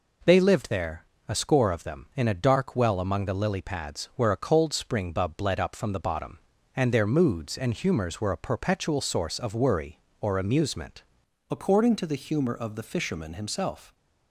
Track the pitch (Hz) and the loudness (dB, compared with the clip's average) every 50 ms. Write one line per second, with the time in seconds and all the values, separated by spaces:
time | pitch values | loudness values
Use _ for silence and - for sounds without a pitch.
0 | _ _ _ _ - 170 180 190 185 196 196 139 - - 113 95 85 80 80 78 | _ _ _ _ 4 6 6 8 8 6 4 4 2 -2 -4 -2 -2 -4 -8 -10
1 | _ _ _ _ _ - 107 - - - 156 143 117 98 85 85 - 82 73 69 | _ _ _ _ _ -6 -6 -6 2 4 4 4 6 4 2 -2 -6 -10 -10 -10
2 | 67 _ _ 135 123 113 104 87 - 135 135 135 131 - - 123 123 113 101 90 | -14 _ _ -2 0 0 0 2 4 4 4 4 2 -2 0 2 2 2 2 0
3 | 92 95 98 101 98 101 95 95 104 107 101 95 - - 95 85 78 73 71 - | 0 0 -2 -2 -2 -2 -2 0 0 -2 -2 -4 -6 -8 -8 -8 -8 -10 -10 -12
4 | - - _ - 123 107 95 - - - 156 160 165 151 - - - _ 127 110 | -12 -12 _ 0 2 2 2 0 0 2 4 4 4 2 -2 -6 -6 _ -4 -4
5 | 92 87 80 104 90 85 78 - 101 98 92 90 90 87 - - - 107 95 92 | -4 -2 -2 -2 -2 -2 -2 -2 -2 -2 0 0 -2 -4 -4 -6 -6 -4 -4 -4
6 | - 90 82 73 - - - - _ _ _ _ _ _ _ 135 131 123 113 113 | -4 -4 -4 -4 -6 -10 -16 -20 _ _ _ _ _ _ _ 0 0 2 4 4
7 | 104 101 127 160 185 143 95 82 73 - - - 131 123 110 - - 190 190 117 | 4 4 4 4 4 4 2 -2 -6 -10 -8 -4 -4 -4 -4 0 0 2 2 2
8 | 92 85 - - 110 101 90 - - - 123 - - - 190 - - - 151 139 | 0 -2 -4 -4 -2 -2 -2 -4 -4 -6 -6 -2 0 -2 -2 -2 0 -2 -2 -2
9 | - - - 107 85 - - - 123 107 107 113 127 135 101 80 71 76 - _ | -2 -2 -2 -2 -2 -2 -6 -6 -8 -6 -2 0 2 2 2 0 -2 -8 -14 _
10 | _ _ _ _ - 104 95 95 95 98 127 156 160 - - 85 73 - _ - | _ _ _ _ -2 -2 0 0 0 0 0 0 0 -2 -4 -8 -10 -12 _ -20
11 | _ _ _ _ _ _ _ _ _ _ 147 - - - 196 208 220 240 220 - | _ _ _ _ _ _ _ _ _ _ -8 -6 0 2 4 4 4 4 2 2
12 | 190 160 147 131 - - 156 151 135 120 117 - 117 110 107 110 110 - - 180 | -2 -4 -4 -8 -4 -2 -2 0 0 -2 -2 -4 -6 -6 -6 -8 -10 -6 -6 -6
13 | - - 98 80 80 80 85 90 104 104 - - 190 143 78 - - - _ _ | -4 -4 -6 -8 -8 -10 -10 -8 -8 -6 -4 -4 -4 -4 -6 -8 -16 -20 _ _
14 | _ _ _ _ _ _ | _ _ _ _ _ _